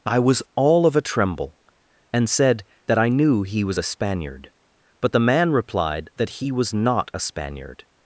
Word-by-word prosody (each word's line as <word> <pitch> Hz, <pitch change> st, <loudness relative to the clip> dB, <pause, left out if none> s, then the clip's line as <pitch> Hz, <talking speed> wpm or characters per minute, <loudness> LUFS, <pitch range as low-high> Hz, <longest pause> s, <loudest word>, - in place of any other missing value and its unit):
I 115 Hz, +2 st, +1 dB
was 125 Hz, -1 st, +3 dB
all 160 Hz, +6 st, +5 dB
of 155 Hz, -, +2 dB
a 150 Hz, -, +4 dB
tremble, 95 Hz, -, -2 dB, 0.6 s
and 120 Hz, -1 st, +1 dB
said 125 Hz, -3 st, +3 dB, 0.2 s
that 115 Hz, -, +2 dB
I 110 Hz, +1 st, +4 dB
knew 130 Hz, -4 st, +3 dB
he 105 Hz, +2 st, -3 dB
was 95 Hz, -1 st, -3 dB
a -, -, -1 dB
Spaniard, 75 Hz, -10 st, -6 dB, 0.5 s
but -, -, 0 dB
the -, -, +4 dB
man 160 Hz, +9 st, +3 dB
replied 80 Hz, -, -2 dB
that -, -, -2 dB
he 135 Hz, +1 st, -4 dB
was 125 Hz, -3 st, -2 dB
not 115 Hz, +4 st, 0 dB
a -, -, -5 dB
Spaniard. 70 Hz, -2 st, -8 dB
115 Hz, 185 wpm, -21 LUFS, 95-130 Hz, 0.6 s, all